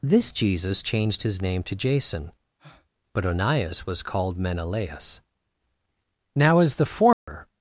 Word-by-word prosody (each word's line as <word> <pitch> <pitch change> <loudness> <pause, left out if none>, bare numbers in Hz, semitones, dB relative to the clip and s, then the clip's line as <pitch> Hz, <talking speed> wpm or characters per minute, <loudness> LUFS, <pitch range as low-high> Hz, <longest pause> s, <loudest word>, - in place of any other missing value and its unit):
This 220 +12 +4
Jesus 95 -2 +1
changed 110 -2 0
his 100 -5 -2
name 90 -1 -2
to 90 - -7
Jason, 130 - -1 0.8
but 100 - -2
Onias 90 - -1
was 90 -1 -3
called 95 -2 -4
Menelaus. 90 - -5 1.2
Now 155 +4 +6
as 165 -6 +4
the 155 - +2
former 230 +8 +1
100 Hz, 125 wpm, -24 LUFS, 90-140 Hz, 1.2 s, Now